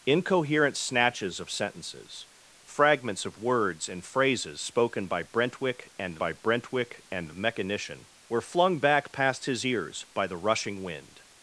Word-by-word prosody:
Incoherent 150 -2 +4
snatches 120 -1 +2
of - - -10
sentences, - - -6 0.4
fragments 140 -9 +3
of - - -9
words 105 -8 0
and 90 -1 -10
phrases 130 - +1
spoken 115 -4 0
by 90 - -2
Brentwick 125 - -2
and 90 -4 -6
by - - -1
Brentwick 120 +2 -2
and 90 -5 -6
the - - -16
mechanician, 105 0 -3 0.2
were 115 0 -1
flung 175 -2 +3
back 145 +1 +4
past 135 -1 +1
his 130 -5 -1
ears 125 -1 -2
by 100 - 0
the 90 -1 -8
rushing 105 0 -1
wind. 85 -5 -11
120 Hz, 145 wpm, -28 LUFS, 95-135 Hz, 0.4 s, Incoherent